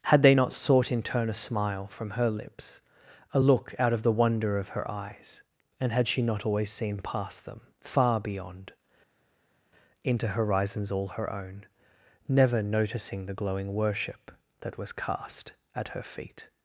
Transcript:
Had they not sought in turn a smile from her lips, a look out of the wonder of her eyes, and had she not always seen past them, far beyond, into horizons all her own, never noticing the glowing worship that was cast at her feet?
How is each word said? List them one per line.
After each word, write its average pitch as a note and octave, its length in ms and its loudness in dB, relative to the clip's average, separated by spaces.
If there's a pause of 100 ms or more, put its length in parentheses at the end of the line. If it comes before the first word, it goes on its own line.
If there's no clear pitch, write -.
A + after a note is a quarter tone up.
Had C#3+ 200 6
they C#3 120 10
not C3 200 4
sought - 380 4
in A#2+ 120 0
turn A#2 260 -2
a G#2+ 40 -4
smile G2+ 540 -2
from G#2+ 240 -10
her A#2+ 180 0
lips, - 520 -8 (520)
a C#3 60 4
look C3+ 400 4
out B2 160 2
of A2+ 100 -2
the A#2 80 6
wonder A2 460 4
of G2 120 -2
her - 200 -4
eyes, G#2 540 -12 (380)
and B2+ 100 0
had B2 160 2
she - 140 0
not A2+ 240 0
always G#2+ 260 0
seen G#2 280 -4
past - 460 -8
them, G2+ 160 -12 (200)
far A#2+ 400 2
beyond, F#2+ 520 -10 (1300)
into A#2 240 0
horizons G2+ 640 0
all G2 160 -2
her - 240 -6
own, G2 340 -10 (640)
never B2+ 340 4
noticing G#2 640 -2
the G2 80 -8
glowing G2 400 -4
worship - 580 -4 (280)
that - 180 -8
was G2+ 140 -8
cast - 640 -8 (200)
at A#2 160 -8
her - 120 -8
feet? - 460 -14 (160)